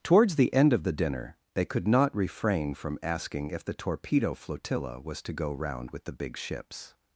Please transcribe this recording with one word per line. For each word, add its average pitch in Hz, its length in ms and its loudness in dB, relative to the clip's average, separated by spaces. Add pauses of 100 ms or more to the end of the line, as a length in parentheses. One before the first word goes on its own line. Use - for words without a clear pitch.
Towards 196 320 6
the 139 180 4
end 139 200 8
of 90 100 2
the 90 80 2
dinner 71 460 -2 (160)
they 90 120 0
could - 220 -2
not 127 280 4
refrain 92 580 0
from 76 300 -6
asking 78 480 -4
if 85 120 -8
the - 100 -6
torpedo 90 600 -2
flotilla 69 680 -6
was 76 240 -8
to 87 100 -8
go 76 180 -2
round 67 400 -6
with - 140 -10
the 76 80 -8
big 65 240 -8
ships. - 580 -10 (200)